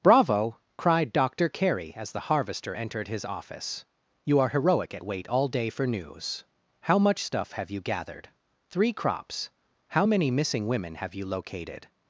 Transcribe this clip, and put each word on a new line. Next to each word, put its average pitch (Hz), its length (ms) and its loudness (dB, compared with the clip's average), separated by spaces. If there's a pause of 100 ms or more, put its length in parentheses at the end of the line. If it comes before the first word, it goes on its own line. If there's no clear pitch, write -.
"Bravo!" 123 540 6 (200)
cried 165 360 2
Doctor 147 340 2
Carey 143 480 0
as 110 160 -8
the 104 100 -6
Harvester 104 540 -2
entered 107 360 -6
his 107 160 -6
office. 87 580 -10 (400)
"You 143 160 4
are 131 100 2
heroic 139 440 0
at 90 120 -12
wait 95 220 -6
all 131 220 0
day 117 200 -2
for 135 160 -2
news. 90 600 -6 (360)
How 180 160 2
much 202 240 2
stuff - 320 -4
have 90 160 -8
you 98 120 -6
gathered?" 82 480 -6 (400)
"Three 214 240 2
crops. - 560 -6 (400)
How 175 160 2
many 196 260 4
missing 123 380 0
women 92 280 -2
have 92 200 -8
you 98 100 -6
located?" 92 640 -8 (220)